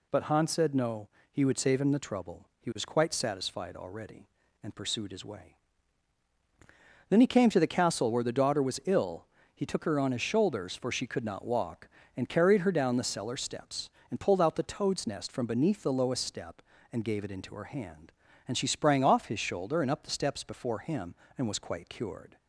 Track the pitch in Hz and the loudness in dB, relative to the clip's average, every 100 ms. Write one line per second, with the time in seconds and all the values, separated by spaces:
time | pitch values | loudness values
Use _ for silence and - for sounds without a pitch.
0 | _ 139 - 151 160 - 160 135 120 110 | _ -2 2 2 2 0 0 2 -2 -4
1 | 104 _ _ - 135 127 139 131 139 143 | -12 _ _ 0 2 2 0 2 2 0
2 | - 98 87 85 98 _ - 107 - - | -4 -8 -8 -14 -18 _ -10 -8 -2 0
3 | 160 - 120 95 - 107 90 90 90 104 | 2 0 -4 -4 -8 -8 -10 -12 -12 -12
4 | 104 - 101 _ _ _ 107 - 101 120 | -14 -16 -20 _ _ _ -12 -8 -6 -4
5 | 101 92 110 101 85 _ _ _ _ _ | -6 -10 -12 -14 -18 _ _ _ _ _
6 | _ _ _ _ _ _ - _ - - | _ _ _ _ _ _ -20 _ -20 -20
7 | _ 202 254 247 240 185 160 - 175 - | _ 6 8 8 6 6 4 4 2 2
8 | 123 120 120 120 135 147 131 - - 185 | 2 2 0 2 2 2 -2 -2 0 2
9 | 95 82 _ _ _ _ 139 180 180 147 | 0 -8 _ _ _ _ -6 -4 0 0
10 | 135 123 - 220 202 117 90 - 123 - | 0 -2 0 2 2 0 -6 -6 -6 -4
11 | 127 143 110 98 - 120 87 85 - - | -4 -4 -4 -6 -2 -2 -2 -8 -20 -20
12 | _ - 120 170 180 208 180 160 131 123 | _ -6 0 4 6 6 4 2 2 0
13 | - - 104 135 - - - - - _ | -2 -6 -6 -8 -8 -10 -10 -12 -12 _
14 | _ 127 - 190 160 - 156 - 202 190 | _ -4 2 4 4 2 -6 -2 -2 0
15 | - 98 - - 113 117 165 208 151 131 | -6 -8 -8 -6 -2 2 2 2 -2 0
16 | 127 127 - - 85 - _ _ _ 120 | 0 -2 -6 -10 -14 -18 _ _ _ -6
17 | 110 104 101 95 - 107 101 147 95 78 | -2 -4 -4 -10 -10 -12 -10 -10 -10 -14
18 | 80 _ _ _ - 123 135 - 151 139 | -20 _ _ _ -6 -4 -2 4 4 6
19 | 135 - - 110 - 95 95 165 131 151 | 6 4 2 -6 -4 -6 -4 -2 0 -2
20 | - - 143 - - 107 127 107 - 147 | -4 -4 -4 -4 -12 -8 -4 -4 -4 -6
21 | 87 - - - 117 98 - 87 - - | -6 -12 -18 -4 -4 -4 -6 -10 -10 -8
22 | 107 82 - _ | -8 -8 -16 _